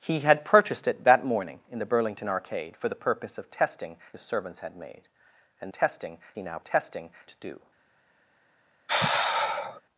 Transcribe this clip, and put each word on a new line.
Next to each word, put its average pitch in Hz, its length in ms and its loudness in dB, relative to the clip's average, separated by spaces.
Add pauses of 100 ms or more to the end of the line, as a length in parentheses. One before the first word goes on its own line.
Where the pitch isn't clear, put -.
He 160 200 -2
had 147 220 6
purchased - 440 4
it - 160 -2
that 123 200 8
morning 95 360 -2 (100)
in 123 80 -12
the 107 80 -4
Burlington 110 420 0
Arcade 92 480 -4
for - 140 -4
the - 60 -4
purpose - 420 -4
of - 140 -14
testing - 460 -4 (140)
his - 100 -16
servants 92 380 -6
had 90 160 -10
made, 78 340 -16 (500)
and 95 140 -10
testing - 460 -4 (120)
he 104 100 -12
now 82 240 -8
testing 85 460 -4 (160)
to - 120 -20
do. - 260 -14 (2250)